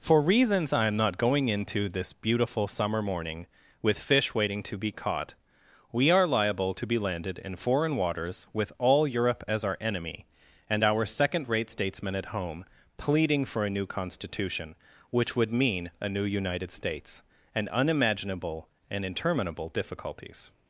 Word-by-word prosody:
For 160 -1 +6
reasons 190 - +4
I 110 - +4
am 105 -1 0
not 110 -4 +1
going 130 +3 +3
into 100 -1 -1
this 90 -1 -4
beautiful 115 -2 0
summer 105 +1 -1
morning, 85 -4 -4 0.4
with 105 -2 +3
fish 135 -2 +4
waiting 105 -2 0
to 105 - -6
be 105 +2 -2
caught, - - -4 0.6
we 130 +6 +4
are 185 +2 +7
liable 105 - +1
to 95 - -6
be 120 - +2
landed 95 -3 -3
in 95 -2 -9
foreign 140 - +1
waters 85 -1 -2
with 105 -1 -2
all 140 +4 +5
Europe 120 -2 +1
as 110 0 0
our 95 -1 -1
enemy 90 -8 -4 0.4
and 105 0 +3
our 110 +1 +4
second 145 - +1
rate 110 0 +1
statesmen 95 -1 -3
at 95 - -3
home 90 -7 -6 0.3
pleading 150 -1 +3
for 110 -4 -2
a 100 - -1
new 100 0 -2
Constitution 90 -3 -5 0.4
which 120 -1 +1
would 115 -2 +2
mean 110 -9 +1
a 105 - -3
new 100 +1 -2
United 95 -3 -2
States - - -6 0.3
and 105 -2 -1
unimaginable 105 - 0 0.2
and 100 0 -3
interminable 95 - -2
difficulties. - - -8
105 Hz, 160 wpm, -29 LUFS, 95-125 Hz, 0.6 s, are